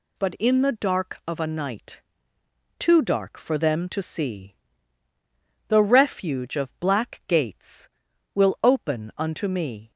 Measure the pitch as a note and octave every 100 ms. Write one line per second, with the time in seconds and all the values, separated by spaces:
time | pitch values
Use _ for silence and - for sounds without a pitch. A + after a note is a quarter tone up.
0 | _ _ F#3+ - A#3+ B3+ C#4 A3+ G3 F#3
1 | F#3 - - E3 D#3 D#3 C#3+ A#2 - -
2 | _ _ _ _ _ _ _ _ - E4+
3 | G#3+ B2 G2 - - D#3 D#3 D#3 F3 -
4 | F#3 - C#3+ G2+ F#2+ _ _ _ _ _
5 | _ _ _ _ _ _ _ G#3+ G#3 F#3+
6 | F#3 - F3 C3 B2+ D3+ C3+ _ F#3 G3
7 | A#3+ - - E3 A#2+ - - - - _
8 | _ _ _ G3 G3 - A#3+ C4+ - A#2+
9 | G#2+ - D#3+ D#3 G3 F#3 D3+ G#2+ A2